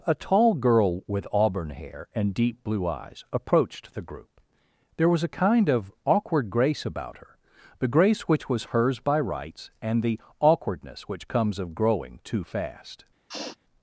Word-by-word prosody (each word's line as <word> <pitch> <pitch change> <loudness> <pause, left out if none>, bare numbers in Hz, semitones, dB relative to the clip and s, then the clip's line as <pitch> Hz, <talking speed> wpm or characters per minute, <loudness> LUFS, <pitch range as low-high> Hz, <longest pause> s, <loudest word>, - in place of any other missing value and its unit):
A 160 - +3
tall 215 +8 +4
girl 110 - +3
with 100 -1 -4
auburn 100 -6 +1
hair 70 - -12
and 100 -2 0
deep 120 +3 -1
blue 105 -5 -2
eyes 85 - -7
approached - - 0
the - - -7
group. - - -16 0.6
There 165 +1 +4
was 170 -1 +2
a 170 - -4
kind 210 +2 +4
of 115 -8 +1
awkward 155 - +2
grace 130 +8 +1
about - - -8
her, - - -24 0.4
the 130 - 0
grace 180 - +4
which 155 -3 0
was 120 -4 -1
hers 120 0 +1
by 145 +5 +1
rights 120 - -6
and 110 +1 0
the 115 -1 -1 0.2
awkwardness 150 - +1
which - - -9
comes 105 -5 0
of 85 -4 -7
growing 105 - 0
too - - -4
fast. - - -9
115 Hz, 165 wpm, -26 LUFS, 100-155 Hz, 0.6 s, tall